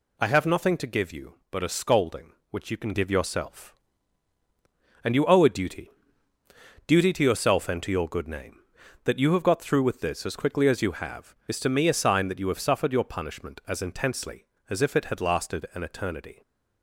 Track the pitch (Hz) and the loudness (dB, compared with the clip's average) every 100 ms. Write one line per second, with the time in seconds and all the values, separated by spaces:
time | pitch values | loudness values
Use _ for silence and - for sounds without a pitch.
0 | _ _ 110 147 160 170 185 175 127 110 | _ _ 2 2 4 2 2 0 -2 -2
1 | 87 76 65 - _ 95 87 - - 117 | -2 -6 -16 -20 _ -4 -4 -4 4 4
2 | 82 - - _ _ 98 - 110 110 95 | 4 -8 -16 _ _ -10 -8 -6 -4 -2
3 | 95 95 87 92 76 - - _ _ _ | 0 0 0 -6 -6 -14 -20 _ _ _
4 | _ _ _ _ _ _ _ _ _ _ | _ _ _ _ _ _ _ _ _ _
5 | 120 123 151 185 147 92 90 - - _ | 0 2 6 6 6 4 -6 -8 -18 _
6 | _ _ _ _ _ - - - - 165 | _ _ _ _ _ -20 -20 -20 2 4
7 | 185 170 139 110 117 95 - 87 90 92 | 4 2 2 2 4 2 2 -6 -2 -2
8 | 82 87 78 76 60 - _ _ - - | 0 -4 -6 -10 -12 -20 _ _ -20 -6
9 | - 123 143 180 170 165 - 143 127 - | -4 0 2 4 2 2 2 2 2 0
10 | 82 - 95 - 143 - 139 123 104 - | -6 -4 -8 -4 -2 2 2 4 0 -2
11 | 82 120 - _ - - 131 131 165 - | -10 -10 -18 _ -8 -2 0 2 2 2
12 | 123 98 95 87 95 87 - 135 151 127 | 2 2 0 -2 -2 -2 0 0 2 0
13 | 107 - 76 - 73 73 - 92 92 - | -2 -6 -8 -10 -16 -16 -8 -6 -6 -4
14 | 131 - - - _ _ _ 98 139 156 | -4 -4 -10 -14 _ _ _ -2 0 0
15 | - 107 87 87 - 82 - 90 82 - | -2 -4 0 0 -2 -8 -8 -10 -10 -8
16 | 95 76 - - _ _ _ _ | -8 -8 -14 -20 _ _ _ _